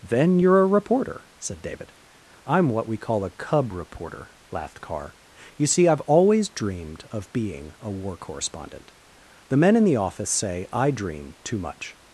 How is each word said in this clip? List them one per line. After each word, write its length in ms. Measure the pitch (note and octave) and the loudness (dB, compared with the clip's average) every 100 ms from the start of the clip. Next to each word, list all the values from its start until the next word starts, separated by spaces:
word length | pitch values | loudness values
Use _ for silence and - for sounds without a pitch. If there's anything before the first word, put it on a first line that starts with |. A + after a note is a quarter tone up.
"Then 380 | - A#2 E3 F3+ | 0 2 4 6
you're 220 | F#3 F#3+ | 6 6
a 60 | F#3+ | 6
reporter?" 600 | G3+ - B3 - - - _ | 2 2 -2 -2 -10 -18 _
said 220 | - E2 | -12 -10
David. 320 | D#2+ D2 - - - _ _ - - | -10 -12 -16 -20 -20 _ _ -18 0
"I'm 240 | E3 E3 | 2 2
what 160 | A2+ A2+ | 0 -4
we 100 | A2 | -6
call 260 | - A2 | -2 -2
a 140 | F#2+ - | -2 -8
cub 340 | - D3+ B2+ | -2 0 0
reporter," 640 | F2+ E2 - D#2+ - - - - | -6 -12 -12 -12 -12 -18 -20 -10
laughed 300 | F2 D#2 - | -10 -10 -14
Carr. 340 | - D#2 C#2+ - _ - - - | -10 -10 -10 -16 _ -20 -20 -4
"You 80 | D3 | 0
see, 220 | - F3 | 4 4
I've 120 | D3 | 4
always 460 | - D#3 F#3+ A3 G#3 | 4 6 6 4 0
dreamed 560 | - G#2 F#2 D#2+ D#2 - | -4 -6 -4 -10 -14 -10
of 180 | A2 - | -10 -4
being 400 | B2+ G#2+ C#2+ D2+ - | -4 -4 -6 -14 -12
a 80 | A2+ | -10
war 260 | G2 G2 E2+ | -8 -8 -10
correspondent. 760 | - C#2+ - E2 D2 C2+ - _ _ - - - _ | -12 -10 -10 -10 -14 -16 -20 _ _ -20 -20 -20 _
The 80 | C3+ | 4
men 180 | F3+ A3+ | 6 6
in 80 | |
the 120 | G#3 B2 | 4 4
office 340 | F#2+ - G#2 | 0 -4 -4
say 360 | - G#2 F2+ F#2+ | -4 -4 -6 -6
I 180 | A#2 C#3 | -2 0
dream 460 | B2+ F#2+ D2+ C#2 - | 0 -6 -8 -14 -14
too 140 | - G#2+ | -8 -6
much. 400 | E2 - - - _ | -8 -10 -16 -18 _